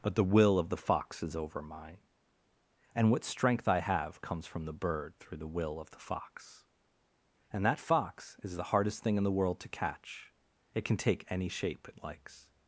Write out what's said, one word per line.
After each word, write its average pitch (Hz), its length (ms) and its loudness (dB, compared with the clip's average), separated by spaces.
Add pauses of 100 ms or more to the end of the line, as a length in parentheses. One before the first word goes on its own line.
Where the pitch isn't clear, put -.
But 98 140 -2
the 107 80 4
will 101 340 8
of 85 120 2
the - 80 -2
fox - 440 0
is 80 140 -6
over 78 260 -6
mine, 78 380 -14 (960)
and 110 160 6
what - 120 2
strength - 440 0
I 92 140 4
have 82 380 -2
comes 82 280 -8
from 80 180 -8
the 78 80 -6
bird 78 460 -4
through - 180 -14
the 78 160 -10
will 80 260 -4
of - 120 -14
the - 80 -20
fox. - 680 -12 (840)
And 98 140 -2
that 120 160 2
fox - 600 -2
is 90 140 -8
the 87 160 -4
hardest 104 320 2
thing 104 140 2
in 101 80 2
the 98 120 2
world 92 220 0
to - 100 -14
catch: - 600 -8 (420)
it - 120 -4
can 113 100 2
take - 340 0
any 92 200 -2
shape - 400 -6
it - 120 -20
likes. - 500 -14 (160)